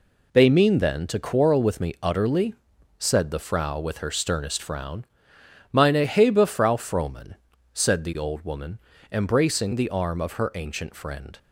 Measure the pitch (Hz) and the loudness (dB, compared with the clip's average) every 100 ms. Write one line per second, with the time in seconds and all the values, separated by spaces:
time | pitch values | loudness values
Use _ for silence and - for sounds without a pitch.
0 | _ _ _ 127 127 147 208 170 85 71 | _ _ _ 6 8 8 6 4 2 -2
1 | 85 90 - 127 151 143 110 - 85 - | -6 -6 -2 2 4 4 2 0 -6 -2
2 | 87 87 110 156 220 - _ _ _ _ | -2 0 0 0 -2 -6 _ _ _ _
3 | - 110 78 76 - 90 73 73 80 - | 0 0 0 -6 -4 -2 -2 -4 -6 -6
4 | 76 - - 85 69 - - 73 67 90 | -6 -4 -2 -4 -4 -8 -8 -10 -8 -12
5 | - _ _ - - - _ 131 143 147 | -14 _ _ -20 -20 -20 _ 2 4 4
6 | 143 202 240 208 208 - 110 117 - 92 | 0 4 4 4 2 2 0 0 -2 -4
7 | 73 62 - - _ _ _ - - 87 | -4 -8 -16 -20 _ _ _ -4 0 0
8 | 80 76 76 76 82 73 71 113 _ _ | -2 -6 -6 -6 -8 -10 -10 -12 _ _
9 | - 113 98 117 160 - 98 117 123 95 | -8 -4 0 2 2 0 -4 -2 -2 -2
10 | 87 85 82 - 113 92 76 - 82 - | -2 -2 -4 -4 -4 -4 -8 -10 -12 -12
11 | 76 69 67 - _ | -12 -10 -14 -20 _